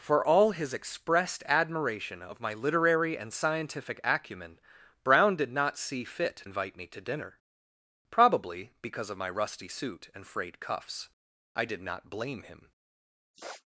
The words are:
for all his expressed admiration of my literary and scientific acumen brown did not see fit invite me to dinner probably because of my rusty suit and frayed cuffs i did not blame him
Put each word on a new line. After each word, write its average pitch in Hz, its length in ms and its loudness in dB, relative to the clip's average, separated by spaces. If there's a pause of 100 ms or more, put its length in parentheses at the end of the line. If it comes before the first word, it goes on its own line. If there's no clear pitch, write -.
for 147 240 2
all 185 240 8
his 160 240 -4
expressed - 720 -2
admiration 143 760 0
of 90 160 -12
my 110 160 -6
literary 165 600 2
and 110 160 -10
scientific 156 720 -4
acumen 92 560 -4 (440)
brown 180 320 8
did 139 160 -2
not 143 260 0
see 127 280 -6
fit - 420 -4
invite 98 320 -6
me 90 120 -12
to - 140 -14
dinner 120 380 -8 (720)
probably 110 720 4
because 113 280 -6
of 101 80 -8
my 92 120 -4
rusty 98 400 -4
suit - 440 -8
and 95 140 -16
frayed 90 320 -8
cuffs - 520 -8 (440)
i 117 100 -2
did 104 160 -8
not 90 300 -8
blame 113 320 -6
him - 280 -20 (1080)